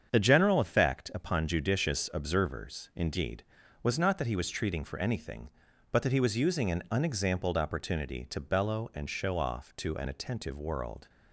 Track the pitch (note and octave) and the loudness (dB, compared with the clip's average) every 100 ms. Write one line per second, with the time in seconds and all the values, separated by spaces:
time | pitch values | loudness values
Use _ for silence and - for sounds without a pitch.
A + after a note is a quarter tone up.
0 | _ A2+ G2 D3 G3+ F#3 G#2+ - D#2 C2 | _ 4 8 6 6 4 2 4 4 2
1 | - F2+ - E2 D#2 E2+ D2 G2 - C#2+ | -8 -10 -2 0 2 0 0 0 0 -2
2 | - E2 C#2+ F2+ F2 A#1+ G#1 - - - | -4 -6 0 2 2 -2 -12 -14 -14 -2
3 | E2+ F2+ B1+ A1+ _ - - _ A#2+ B2+ | -2 0 -4 -6 _ -20 -20 _ 0 2
4 | F3+ F#3+ A#2 G2 E2+ - G#2+ E2+ C#2+ - | 0 0 -2 0 -2 -2 -2 -2 -6 -2
5 | G2+ A2 - A1 A#1 _ _ _ _ A#2+ | 0 -2 -4 -12 -14 _ _ _ _ 0
6 | B2+ C3+ B2 G#2+ D#3 E3+ G2+ E2+ - A#2 | 2 2 2 2 0 0 0 -2 -2 -2
7 | D#3+ A2 G2 F#2 F2+ E2 D2+ D#2 - E2 | 0 0 0 2 0 0 0 -4 -2 -4
8 | C2+ C2 - - C#2 F#2+ G#2 G#2+ A2+ D2+ | -2 -8 -6 -8 0 0 0 -2 -6 -8
9 | D2 - G2 F2 C2+ B1 - - - D#2 | -6 -4 -2 0 -2 -4 -10 -6 -4 -2
10 | C#2 C#2 - A#2+ - C#2 D2+ D2 A#1 A1 | -4 -6 -6 -6 -6 -6 -4 -4 -4 -8
11 | - _ _ | -16 _ _